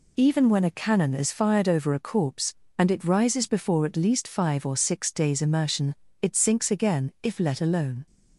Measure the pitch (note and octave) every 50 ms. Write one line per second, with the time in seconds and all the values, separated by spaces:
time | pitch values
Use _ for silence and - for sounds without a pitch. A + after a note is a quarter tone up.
0 | _ _ _ - B3+ C#4+ C#4+ D4 C4 A#3 G#3+ G3 F#3 E3+ _ - - G#3+ A3 G3
1 | D#3+ C3+ C3 C#3+ C#3 - - - A3 G#3+ G#3+ G#3 F#3+ F#3+ E3+ D#3+ C#3+ D3 C#3+ C#3
2 | - - - A3 D#3+ C3 - - - - - - - - _ - F3+ F#3 F#3+ F3+
3 | E3+ E3 F#3 G3+ A#3 A#3+ - C4 A3+ - A#3 F#3 - - F3 D#3 D3+ D3+ - D#3+
4 | E3 G3+ B3 - - - - - F3+ D#3+ C#3+ C#3+ - C#3 C3+ - - - F3+ -
5 | - - - - D#3 D3 C#3+ C#3 D3+ D3+ D#3 D#3+ D#3+ D3 - - C#3+ C#3 D3 -
6 | - - _ _ - F#3 - - - A3 A3 A3+ - - G#3+ E3+ A3+ G#3+ F3 C#3
7 | C3+ C3+ _ _ - A#3 G3 - F3+ D3 C3 - E3 D#3+ F3 F3 D3+ C3 B2 A#2+
8 | C#3 _ _ _ _ _ _